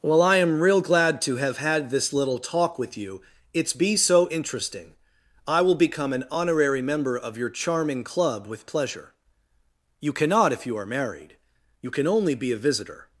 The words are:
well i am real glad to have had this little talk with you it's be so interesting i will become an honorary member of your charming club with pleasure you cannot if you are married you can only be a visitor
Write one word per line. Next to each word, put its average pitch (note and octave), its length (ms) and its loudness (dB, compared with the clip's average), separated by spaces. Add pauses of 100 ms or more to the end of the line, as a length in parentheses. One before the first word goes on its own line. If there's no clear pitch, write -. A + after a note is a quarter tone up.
well D#3+ 200 4
i F#3+ 140 6
am E3 240 4
real F#3+ 200 6
glad E3 420 2
to C3 120 0
have C3 220 -2
had D3+ 340 -2
this C3 200 -2
little C3+ 280 -2
talk E3+ 400 -2
with A#2+ 180 -6
you G2 240 -12 (320)
it's E3 200 -2
be F#3+ 220 0
so F3+ 340 4
interesting A#2+ 680 -8 (520)
i D#3+ 140 2
will F3+ 140 4
become D3+ 360 2
an B2+ 200 -4
honorary D3+ 500 0
member C3+ 340 -2
of A#2 220 -8
your A#2 140 -4
charming D3+ 520 -2
club A2+ 440 -2
with A2 180 -12
pleasure C3 480 -6 (840)
you D3 120 -4
cannot E3+ 420 2
if - 120 -8
you A#2+ 100 -4
are G2+ 120 -8
married G#2+ 500 -8 (460)
you B2 80 -8
can C#3+ 160 -2
only F#3+ 260 2
be B2 180 -4
a A2+ 60 -2
visitor G#2 520 -4 (100)